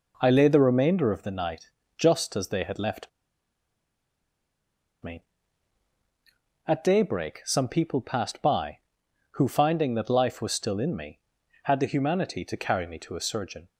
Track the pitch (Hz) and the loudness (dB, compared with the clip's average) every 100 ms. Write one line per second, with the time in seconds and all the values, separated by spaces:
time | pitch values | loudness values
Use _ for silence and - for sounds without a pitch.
0 | _ _ 127 131 143 147 131 127 143 190 | _ _ 4 6 8 8 6 4 4 2
1 | 123 95 104 95 85 82 - _ _ - | 0 0 -4 -4 -6 -6 -16 _ _ 2
2 | 160 165 - 104 95 98 87 98 104 - | 2 4 -2 -6 -4 -4 -4 -4 -4 -6
3 | - _ _ _ _ _ _ _ _ _ | -16 _ _ _ _ _ _ _ _ _
4 | _ _ _ _ _ _ _ _ _ _ | _ _ _ _ _ _ _ _ _ _
5 | 90 85 _ _ _ _ _ _ _ _ | -14 -14 _ _ _ _ _ _ _ _
6 | _ _ _ _ _ _ - 151 - 202 | _ _ _ _ _ _ -4 0 2 2
7 | 214 95 78 - - - 131 160 160 139 | 2 -4 -6 -10 -4 -2 0 -2 -2 -4
8 | - 127 104 - 151 107 76 76 _ _ | -4 -6 -6 -2 0 0 -4 -12 _ _
9 | _ _ _ - 131 - 151 165 143 113 | _ _ _ -2 0 2 2 2 0 -2
10 | 110 127 127 - 110 - - 98 147 107 | 0 2 2 -2 -6 -4 -4 -2 -2 -4
11 | 76 - _ _ _ _ - 135 135 143 | -10 -18 _ _ _ _ -2 0 0 0
12 | 139 185 156 - 85 - - 101 85 82 | 0 -2 -4 -6 -8 -8 -2 -2 -4 -12
13 | - 85 - 113 95 80 87 | -10 -8 -6 -6 -8 -12 -18